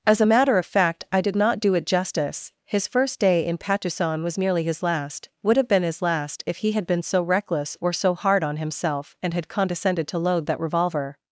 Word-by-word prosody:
As 215 0 +5
a 220 - +6
matter 235 +2 +5
of 180 - +1
fact 170 -4 +1
I 190 - +3
did 200 +1 -1
not 210 +3 +2
do 200 -3 +3
it 175 - 0
justice; 180 -5 -2
his 205 -1 -1
first 260 +1 0
day 180 -5 +4
in 170 0 -2
Patusan 175 -5 -2
was 170 +1 -4
nearly 190 -3 +1
his 165 -1 -3
last 160 -5 -3 0.2
would 225 +4 +4
have 270 -2 +3
been 195 -5 +4
his 165 -1 -3
last 165 -4 -2
if 170 - -4
he 215 +2 0
had 215 -4 -2
been 175 -1 0
so 185 +2 +1
reckless 175 -4 -1
or 175 +1 0
so 180 +1 +1
hard 195 0 +2
on 150 0 -3
himself 155 -2 -4
and 175 -2 -2
had 170 -2 -3
condescended 180 -4 -1
to 175 - -3
load 175 -2 0
that - - -2
revolver. 160 -4 -2
180 Hz, 225 wpm, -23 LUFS, 165-195 Hz, 0.2 s, a